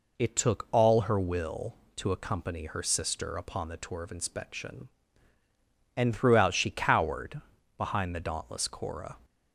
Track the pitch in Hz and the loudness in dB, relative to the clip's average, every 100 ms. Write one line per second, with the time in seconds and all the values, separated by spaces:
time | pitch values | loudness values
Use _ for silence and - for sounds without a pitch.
0 | _ - 120 - 131 98 - 117 113 113 | _ -4 -2 0 0 -2 2 6 6 6
1 | 98 104 90 87 80 - - - _ - | 4 0 2 -2 -4 -6 -8 -10 _ -6
2 | 104 92 - 98 92 85 78 87 - - | -2 -2 -2 -4 -4 -8 -8 -6 -2 -2
3 | - - 82 85 - - 82 82 - 87 | -2 -6 -6 -8 -8 -8 -8 -10 -10 -10
4 | 85 87 - 95 - - - 120 127 _ | -8 -8 -8 -8 -10 -12 -12 -14 -18 _
5 | _ _ _ _ _ _ _ _ _ - | _ _ _ _ _ _ _ _ _ 0
6 | 123 110 127 113 92 - - - - 117 | 0 4 8 8 8 2 -2 -2 2 4
7 | 78 64 - 147 - _ _ - 101 104 | 2 -4 -10 -14 -16 _ _ -8 -4 -2
8 | 90 85 85 80 - - - - - - | -2 -4 -6 -6 -8 -8 -8 -6 -8 -8
9 | - - _ _ _ | -12 -14 _ _ _